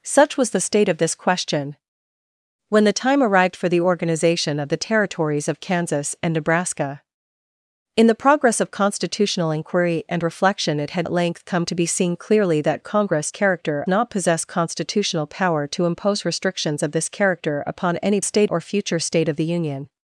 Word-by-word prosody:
Such 290 +2 +4
was 260 -5 +1
the 200 -4 -1
state 210 +2 +3
of 175 - 0
this 165 -1 +1
question 155 -6 -2 0.9
when 215 0 +5
the 205 - +4
time 265 +7 +2
arrived 185 -6 +4
for 185 - -1
the 175 -1 +2
organization 170 -3 +1
of 145 -2 -5
the 165 - -1
Territories 165 -7 -1
of 155 -1 -4
Kansas 170 -6 -2
and 170 -1 0
Nebraska. 160 -3 -1 1.0
In 225 0 +8
the 230 - +5
progress 270 -4 +4
of 190 - -2
constitutional 195 -3 0
inquiry 165 +1 -1
and 170 -1 -3
reflection 170 -2 0
it 145 -1 -5
had 175 -2 -3
at - - -7
length 175 -1 -2
come 175 -3 -2
to 180 - -4
be 175 -1 +1
seen 175 0 0
clearly 195 -7 +2
that 155 -1 -1
Congress 200 -8 -1
character 170 -7 -1
not 215 +6 +1
possess 175 -5 0
constitutional 170 0 -2
power 160 -5 -1
to 175 +5 -2
impose 200 +4 -1
restrictions 170 -3 -2
of 155 -2 -2
this 165 0 -1
character 170 -7 -1
upon 175 -2 -2
any 200 +2 0
state 210 -1 +2
or 170 - -1
future 200 -2 -3
State 165 +2 0
of 160 - 0
the 160 +1 -2
Union. 150 -5 -4
175 Hz, 180 wpm, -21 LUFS, 160-200 Hz, 1.0 s, In